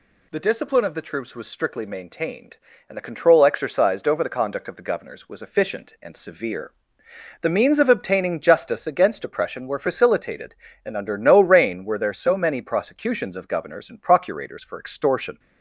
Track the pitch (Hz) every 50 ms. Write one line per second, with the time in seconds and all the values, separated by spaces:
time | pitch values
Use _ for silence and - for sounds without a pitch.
0 | _ _ _ _ _ _ - 156 - 202 226 - 302 - 269 254 214 185 151 160
1 | - - - 139 123 - - 120 110 - - - 160 151 - 127 110 101 101 95
2 | 87 80 - - 160 139 85 55 50 - - _ _ _ - _ _ _ - 107
3 | - - 117 - - 170 165 160 143 147 - - 143 120 - - 117 98 95 101
4 | - 147 156 151 165 127 - 135 113 104 98 98 - - 92 92 90 - - -
5 | 95 - - - - _ 101 95 101 - - 202 190 190 - - - - - _
6 | - 85 80 - - - 170 85 110 117 101 80 - - _ _ _ _ _ _
7 | _ - - - - - - _ - 165 165 196 240 277 294 294 285 247 247 196
8 | - - 196 196 180 180 175 156 - 165 165 - - - 117 - - 160 139 170
9 | 180 214 226 - - - - - 87 - - 127 127 131 139 135 - 175 - -
10 | 240 240 214 - - - 80 - - - _ _ - - - _ _ - 113 104
11 | 98 104 104 101 110 139 175 202 196 170 185 180 143 101 90 90 95 104 110 101
12 | 107 104 98 - - - 190 196 175 160 143 123 107 - 117 104 - - - -
13 | - 226 240 - - 98 87 92 87 _ 92 82 80 76 76 101 - - 120 107
14 | _ - 175 180 - - 85 73 69 - 69 76 - _ - 82 - - - -
15 | - 139 131 120 - - 90 _ _ _ _ _